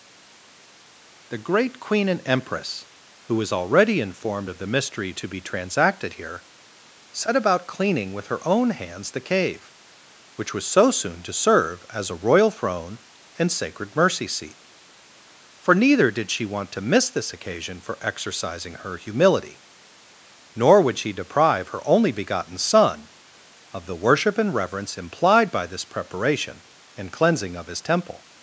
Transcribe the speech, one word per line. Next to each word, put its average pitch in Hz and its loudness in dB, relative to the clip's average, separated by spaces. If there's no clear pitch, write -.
The 117 -8
great 220 0
Queen 208 0
and 175 0
Empress, 127 -2
who 117 -2
was 110 0
already 147 2
informed 101 -4
of 87 -10
the 98 -8
mystery 104 -2
to 87 -10
be 92 -8
transacted 101 -2
here, 85 -14
set - -4
about 202 2
cleaning 139 -2
with 101 -10
her - -4
own 233 4
hands 98 -8
the - -6
cave, 175 -2
which - -6
was 98 -6
so 233 4
soon 85 -6
to - -10
serve 95 2
as 104 -6
a 92 -6
royal 147 4
throne 92 -6
and 170 0
sacred 101 -6
mercy 160 2
seat; - -10
for - 4
neither 240 6
did 107 -4
She - -2
want 101 -6
to 101 -6
miss - 4
this - -6
occasion 90 -10
for - -10
exercising 90 -8
her 92 -10
humility, 123 0
nor 151 6
would 123 0
She 110 -4
deprive 98 0
her - -10
only 180 4
begotten 92 -4
Son 101 2
of 87 -12
the 90 -8
worship 135 4
and 208 0
reverence 98 -4
implied 180 2
by 90 -2
this 90 -10
preparation - -4
and 95 -10
cleansing 113 0
of 85 -12
his 87 -10
temple. - -4